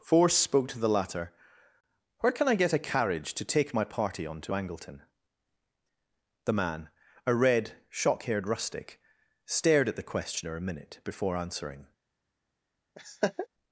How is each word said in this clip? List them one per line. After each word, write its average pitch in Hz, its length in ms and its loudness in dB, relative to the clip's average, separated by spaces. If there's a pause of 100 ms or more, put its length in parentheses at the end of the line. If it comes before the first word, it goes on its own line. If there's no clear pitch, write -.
Force 170 320 6
spoke 131 340 2
to 120 100 -10
the 110 100 2
latter. 92 440 0 (840)
"Where 247 120 2
can 294 160 0
I 247 80 4
get 180 180 2
a 147 60 2
carriage 98 560 -2
to 107 100 -6
take - 280 0
my 110 100 2
party 98 420 -4
on 78 160 -8
to 101 120 -4
Angleton?" 87 520 -6 (1400)
The 113 80 0
man, 85 360 -2 (380)
a 123 80 2
red, 117 400 2 (140)
shock - 340 -2
haired 104 260 -2
rustic, - 540 -6 (460)
stared 147 420 4
at - 60 -4
the - 140 -10
questioner 85 460 -6
a 87 120 -4
minute 78 360 -8
before 92 320 -4
answering. 76 520 -8 (1800)